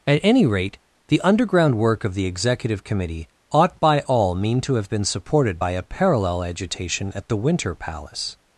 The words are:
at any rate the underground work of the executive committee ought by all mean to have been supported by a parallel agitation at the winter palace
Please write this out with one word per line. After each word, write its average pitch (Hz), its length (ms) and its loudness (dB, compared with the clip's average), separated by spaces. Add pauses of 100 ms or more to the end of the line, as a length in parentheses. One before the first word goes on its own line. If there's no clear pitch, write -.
at 147 180 4
any 226 220 6
rate 101 340 -2 (280)
the 156 140 2
underground 180 540 4
work 110 280 2
of 98 120 -4
the 98 100 -2
executive 107 580 -2
committee 82 440 -4 (240)
ought 165 280 2
by 151 220 4
all 107 340 0
mean 110 260 0
to 135 120 -2
have 107 160 -2
been 104 160 -2
supported 104 540 -2
by 90 160 -2
a 92 100 -4
parallel 95 600 0
agitation 90 720 -6
at 98 140 -10
the 113 80 0
winter 107 380 -2
palace - 640 -12 (200)